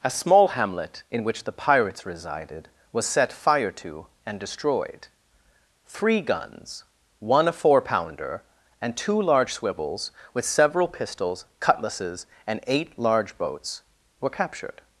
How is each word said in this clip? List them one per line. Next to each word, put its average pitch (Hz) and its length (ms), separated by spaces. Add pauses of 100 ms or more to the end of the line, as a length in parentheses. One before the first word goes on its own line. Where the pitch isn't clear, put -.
A 131 60
small 190 380
hamlet, 95 640
in 117 120
which 110 200
the - 80
pirates 117 560
resided, 80 640 (220)
was 113 140
set 135 260
fire 143 400
to 78 360 (180)
and 104 140
destroyed. - 680 (800)
Three 220 340
guns, 82 640 (340)
one 135 280
a 170 40
four 139 300
pounder, 76 640 (380)
and 117 160
two 214 240
large 143 320
swivels, 80 580 (220)
with 123 100
several 160 440
pistols, - 580 (140)
cutlasses, 104 680 (220)
and 110 180
eight 143 320
large 113 400
boats, 73 460 (360)
were 135 120
captured. - 500 (180)